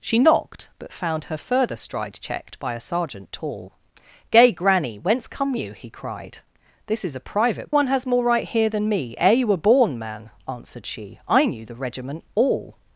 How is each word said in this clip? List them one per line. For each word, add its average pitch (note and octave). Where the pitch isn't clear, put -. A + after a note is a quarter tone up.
She -
knocked, -
but -
found D#3+
her D#3
further B3
stride -
Checked -
by B2+
a A#2+
sergeant D#3
tall: C#3
"Gay A#3+
Granny, F3
whence F3+
come C#4
you?" G#2+
he -
cried; -
"This A3
is C#3+
a C3
private G#3
one C#4+
has B3+
more B3
right A#3+
here A3
than G#3+
me! C#3
Ere G3
you B3+
were G3+
born, G3+
man," A2
answered A#2+
she, G2+
"I C4+
knew A#2
the A#2
regiment C3
all!" G#3+